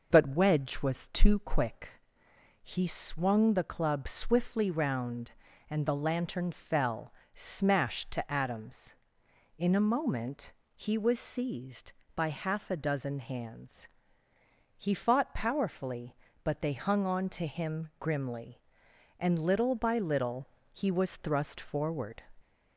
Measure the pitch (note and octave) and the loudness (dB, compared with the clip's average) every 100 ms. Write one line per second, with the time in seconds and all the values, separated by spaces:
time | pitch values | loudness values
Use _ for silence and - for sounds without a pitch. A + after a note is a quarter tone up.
0 | _ E3 C#3+ C#3+ G3 D#3 C3+ - C3+ C3 | _ 6 6 2 4 4 0 -2 -2 -2
1 | - - G#3 G3+ - - A#2 - - - | -4 10 10 10 4 2 2 -4 -20 -20
2 | _ _ _ _ _ _ - - F3+ - | _ _ _ _ _ _ -8 -4 -2 -2
3 | - - F3+ G#3 A3 F#3+ D#3+ - D#3+ C#3+ | -4 0 2 4 4 2 -2 -2 -2 0
4 | C3 - - A#3+ A#3 A3 G3+ D#3+ C#3+ C3 | -2 -2 2 2 2 -2 -2 0 0 0
5 | B2 A#2+ A#2+ - - - - D3+ D3 C#3+ | -4 -6 -10 -14 -20 -20 -6 -2 0 0
6 | D3+ E3+ E3+ F#3 F3 - - D#3 B2+ A2+ | 0 -2 -2 -4 -4 -6 -2 0 0 -2
7 | A2+ - _ - - - G3 G3 B2 - | -10 -20 _ -4 0 2 4 4 2 -4
8 | - - - C#3+ B2+ A2+ A2 - - - | -4 -4 -2 -2 -2 -4 -10 -10 -12 -14
9 | _ _ _ _ _ - F3 G3 G#3+ B3 | _ _ _ _ _ -2 0 2 2 0
10 | D#4+ B2+ A#2+ C#3 - _ _ _ - A3 | 0 -2 -4 -8 -16 _ _ _ -4 0
11 | G#3+ A#3+ - - B3+ C3 C3 B2+ - - | 0 0 -2 -2 -4 -6 -8 -12 -14 -20
12 | _ - D#3+ C#3+ F#3+ G#3 - E3+ C#3+ C#3+ | _ -4 -4 -2 -4 -4 -4 -4 -2 -2
13 | C#3 C#3+ B2 B2+ A#2 A#2+ B2+ - - _ | -4 -6 -6 -8 -8 -12 -10 -10 -10 _
14 | _ _ _ _ _ _ _ _ G3+ G3+ | _ _ _ _ _ _ _ _ -4 -2
15 | - C4 - - A3 D4 G#3 - C3 A#2+ | 2 2 2 -2 -2 0 -2 -4 -8 -8
16 | A#2+ - _ _ - - D3+ C3 - G3+ | -10 -18 _ _ -4 -2 -4 -2 0 0
17 | F#3+ F#3 F#3 - E3 - D#3 D#3 D#3+ _ | 0 -2 -4 -4 -6 -4 -4 -4 -8 _
18 | D#3+ D3 C3 A#2 A#2+ A#2+ _ _ _ _ | -4 -2 -4 -8 -12 -20 _ _ _ _
19 | _ _ F3 E3+ D#3+ G3+ B3 B3 A3+ A#3 | _ _ 0 2 2 2 2 0 0 0
20 | F3 C#3+ B2 B2 - _ _ - G3 F3+ | 0 0 0 -4 -12 _ _ -2 0 2
21 | F#3 - D3 C#3+ D3 - - D3 D3+ E3 | 0 -2 -2 -2 -2 -8 -6 -4 -2 -4
22 | G#2+ - - - _ _ _ | -8 -10 -20 -20 _ _ _